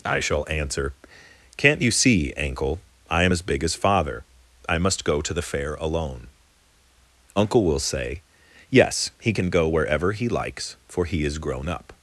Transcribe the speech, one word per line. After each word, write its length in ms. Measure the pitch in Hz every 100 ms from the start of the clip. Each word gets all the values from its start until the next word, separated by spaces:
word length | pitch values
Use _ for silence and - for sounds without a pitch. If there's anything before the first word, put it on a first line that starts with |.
I 160 | - -
shall 260 | - 78 73
answer, 460 | 78 73 71 69 - - - - - - -
"Can't 240 | 143 151
you 100 | 123
see, 420 | - 135 101 73
ankle, 460 | - 73 - 67 80 - _ -
I 140 | 82
am 100 | 92
as 120 | 87
big 200 | 87 69
as 120 | -
father. 500 | - 98 98 73 58 - _ _ _ -
I 100 | 85
must 260 | 92 -
go 160 | - 73
to 120 | -
the 100 | 82
fair 320 | - 71 71
alone." 540 | 76 80 82 78 62 60 _ _ _ _ _ _ _ _ _ _
Uncle 300 | - 101 127
will 140 | 87 71
say, 440 | - 69 62 71 _ _ _ - -
"Yes, 420 | 135 151 - - _
he 120 | 117
can 200 | 104 90
go 180 | 87 80
wherever 440 | 80 76 78 90
he 160 | 104 120
likes, 480 | 78 58 - - - _
for 160 | -
he 200 | 82 80
is 140 | 73 76
grown 300 | 67 64 76
up." 240 | 82 - -